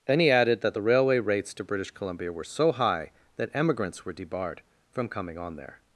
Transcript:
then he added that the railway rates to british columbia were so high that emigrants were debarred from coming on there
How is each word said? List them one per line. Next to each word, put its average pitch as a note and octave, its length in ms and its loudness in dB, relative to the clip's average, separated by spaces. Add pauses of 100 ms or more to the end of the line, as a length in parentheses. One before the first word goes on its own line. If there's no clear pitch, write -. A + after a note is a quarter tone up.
then C#3 140 4
he D#3+ 120 6
added A#2+ 300 6
that G#2 120 0
the A2+ 80 -4
railway B2+ 380 4
rates G2+ 360 -2
to A2 80 -10
british G2 280 -6
columbia F2+ 400 -8
were E2 120 -8
so D#3 280 0
high G2 400 -2 (240)
that A#2 180 -6
emigrants C3 520 -2
were F#2 80 -8
debarred F2+ 480 -8 (280)
from A#2+ 180 -6
coming F2 300 -8
on F2 180 -10
there C#2 260 -16 (140)